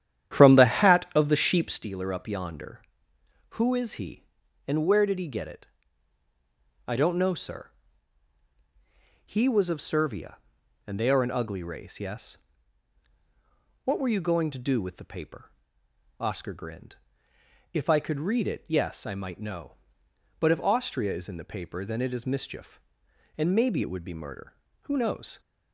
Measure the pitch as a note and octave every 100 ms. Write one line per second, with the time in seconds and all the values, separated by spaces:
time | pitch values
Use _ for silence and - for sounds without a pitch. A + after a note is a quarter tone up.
0 | _ _ _ - C#3 C3+ B2 - G3+ F3
1 | - D3+ D3 D3 - F3+ - - G#2 F#2+
2 | F#2 F#2 G#2+ G2 F2 D#2 - - _ _
3 | _ _ _ _ _ - A#3+ B3 A#3 -
4 | F2 - _ _ _ _ - D3+ D#3+ G#3
5 | G#3 F#3 E3+ A2 D#2 - - _ _ _
6 | _ _ _ _ _ _ _ _ - A#2+
7 | D#3+ F3 F#3+ E3+ - - - _ _ _
8 | _ _ _ _ _ _ _ _ _ _
9 | _ _ _ G#3 B3+ A3 F3 D#3 - D#3
10 | D#3 G2+ - - _ _ _ _ - G2
11 | A#2+ C3+ B2 B2+ A2 F#2+ E2+ D2 - -
12 | F#2+ G#2+ - - _ _ _ _ _ _
13 | _ _ _ _ _ _ _ _ - D4+
14 | C4 G#3+ E3 E3+ D#3+ B2+ B2+ B2+ F#2 -
15 | - F#2 D#2 - - _ _ _ _ _
16 | _ _ A2+ G2 - F2 E2 D#2+ D#2+ -
17 | _ _ _ _ _ _ _ D#3 - D3+
18 | D3+ C#3+ E3 A#3+ B2 E2 - D#3 F2 -
19 | A#2 G2 F#2+ - G#2+ F#2 D2+ - _ _
20 | _ _ _ _ D#3+ E3 G3 A#3+ - -
21 | G2+ F2+ F2+ F2 - G#2 E2+ F2+ G2 A2+
22 | B2+ B2 B2+ C3+ - - - - _ _
23 | _ _ _ - E3 G3 B3+ E3+ F#2 F2+
24 | E2+ E2 D2 G#1 - _ _ _ - C#4
25 | A3+ - - - _ _ _